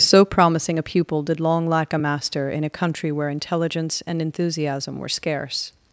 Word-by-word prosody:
So 195 Hz, 0 st, +10 dB
promising 170 Hz, -3 st, +3 dB
a -, -, -2 dB
pupil 160 Hz, -2 st, 0 dB
did 165 Hz, +2 st, -2 dB
long 165 Hz, +1 st, +1 dB
lack 160 Hz, -1 st, +1 dB
a -, -, +3 dB
master 145 Hz, -2 st, -1 dB
in 150 Hz, +2 st, -3 dB
a 155 Hz, -, -1 dB
country 165 Hz, -1 st, -3 dB
where 145 Hz, 0 st, -2 dB
intelligence 160 Hz, +1 st, -2 dB
and 170 Hz, -1 st, -3 dB
enthusiasm 155 Hz, -3 st, -3 dB
were -, -, -9 dB
scarce. -, -, -3 dB
160 Hz, 180 wpm, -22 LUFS, 150-165 Hz, -, So